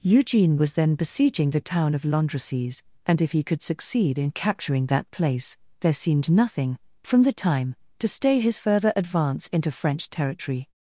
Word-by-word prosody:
Eugene 205 Hz, -, +4 dB
was 150 Hz, 0 st, +1 dB
then 155 Hz, -1 st, +2 dB
besieging 165 Hz, -, +2 dB
the 150 Hz, +1 st, -1 dB
town 160 Hz, -2 st, -1 dB
of 145 Hz, -, -4 dB
Landrecies, 140 Hz, -4 st, -2 dB, 0.2 s
and 170 Hz, -1 st, +2 dB
if 160 Hz, -1 st, -1 dB
he 155 Hz, -2 st, +1 dB
could 160 Hz, +1 st, -4 dB
succeed 165 Hz, -, +1 dB
in 145 Hz, 0 st, -2 dB
capturing 145 Hz, -9 st, -2 dB
that 135 Hz, 0 st, -1 dB
place, 135 Hz, -7 st, -1 dB, 0.2 s
there 170 Hz, -3 st, +2 dB
seemed 145 Hz, 0 st, +2 dB
nothing, 165 Hz, -, +1 dB, 0.3 s
from 250 Hz, -1 st, +4 dB
the 265 Hz, +2 st, +4 dB
time, 135 Hz, -, -2 dB, 0.2 s
to 225 Hz, -, 0 dB
stay 270 Hz, +5 st, +3 dB
his 230 Hz, -1 st, +1 dB
further 210 Hz, +1 st, +2 dB
advance 170 Hz, -7 st, -1 dB
into 165 Hz, -2 st, -1 dB
French 150 Hz, +3 st, -3 dB
territory. 135 Hz, -3 st, -5 dB
155 Hz, 170 wpm, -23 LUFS, 140-190 Hz, 0.3 s, Eugene